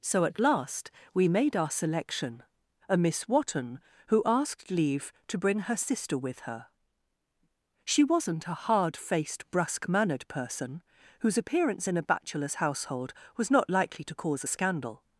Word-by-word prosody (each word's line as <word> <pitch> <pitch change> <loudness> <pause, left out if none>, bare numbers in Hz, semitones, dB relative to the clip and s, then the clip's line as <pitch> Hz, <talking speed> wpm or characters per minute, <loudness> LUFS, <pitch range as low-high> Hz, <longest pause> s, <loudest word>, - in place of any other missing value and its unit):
So - - +3
at - - -2
last - - +2 0.2
we 185 0 +5
made 220 - +3
our 160 -2 +1
selection; 155 -7 -3 0.5
a 190 - +4
Miss 170 -2 +1
Wotton, 150 - 0 0.3
who 220 -1 +5
asked 240 -1 +1
leave 145 -6 0 0.2
to 215 - -3
bring 200 +2 +2
her 235 +3 -2
sister 220 - -1
with 130 -1 -7
her. 115 0 -10 1.2
She 295 - +5
wasn't 205 - +1
a 175 - -4
hard 180 -4 +2
faced 160 -5 -3
brusque 180 -1 -1
mannered 180 - +1
person, 135 +3 -6 0.4
whose 220 -3 +2
appearance 260 - +1
in 180 -2 +1
a 165 - -1
bachelor's 145 0 -1
household 135 -4 -3 0.2
was 230 - -1
not 275 -9 +5
likely 185 -4 +1
to 160 - -9
cause 150 -4 -3
a - - -5
scandal. 155 - -2
175 Hz, 160 wpm, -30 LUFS, 145-215 Hz, 1.2 s, we